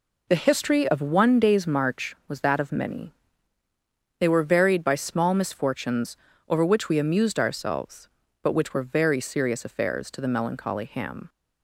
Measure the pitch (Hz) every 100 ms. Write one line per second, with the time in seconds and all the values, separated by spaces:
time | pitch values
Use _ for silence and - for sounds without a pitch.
0 | _ _ _ 175 - 294 - 294 277 143
1 | 143 170 233 247 220 202 170 139 131 -
2 | - - _ 143 143 143 143 143 104 -
3 | 165 _ _ _ _ _ _ _ _ _
4 | _ _ 170 165 156 175 190 185 147 143
5 | - 165 165 190 190 - 139 131 - 120
6 | 117 - _ _ _ 156 165 220 - 156
7 | 151 180 220 156 117 - - 71 - -
8 | - _ _ _ 147 156 151 139 127 151
9 | 160 135 - 147 127 117 - - 104 64
10 | - - 131 120 117 131 - 101 113 131
11 | 80 - - _ _ _